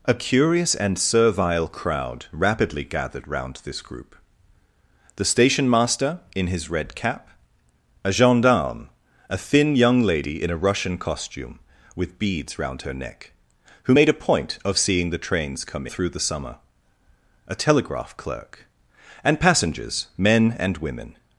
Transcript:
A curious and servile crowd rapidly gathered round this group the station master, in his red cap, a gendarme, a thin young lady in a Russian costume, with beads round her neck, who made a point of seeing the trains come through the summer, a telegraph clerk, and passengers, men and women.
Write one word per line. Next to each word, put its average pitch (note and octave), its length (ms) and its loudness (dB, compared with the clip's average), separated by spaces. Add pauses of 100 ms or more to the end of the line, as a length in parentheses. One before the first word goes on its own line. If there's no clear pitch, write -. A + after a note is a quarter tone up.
A B2+ 100 2
curious E3 580 2
and G2 240 -2
servile F#2 680 2
crowd C2 640 -6
rapidly F#2+ 520 0
gathered C2+ 440 -6
round C2 360 -8
this C#2 180 -10
group - 340 -16 (1000)
the G2 80 -2
station B2+ 440 4
master, B2 520 2 (140)
in F#2 120 -2
his F2 220 -4
red D#2 260 -6
cap, - 340 -6 (720)
a G2 80 0
gendarme, A2+ 800 4 (400)
a F#2+ 80 -4
thin D3 380 2
young B2 260 6
lady D#2 400 0
in E2+ 80 -2
a E2+ 80 -2
Russian F#2+ 400 0
costume, C#2 600 -8 (360)
with F2 220 -6
beads F#2 400 -4
round C2 240 -6
her C#2 120 -8
neck, C2 400 -12 (500)
who B2+ 100 4
made D3 180 8
a - 140 0
point G2 400 -2
of G2 160 -2
seeing F2+ 300 0
the E2 100 -4
trains D2 460 -4
come C#2+ 220 -10
through F2+ 240 -4
the E2 100 -8
summer, C#2 380 -6 (920)
a G2 80 -8
telegraph G2+ 640 0
clerk, - 500 -12 (560)
and D3+ 160 2
passengers, D#2 680 0 (100)
men A2+ 420 4
and F2+ 200 -2
women. A#1+ 360 -8 (240)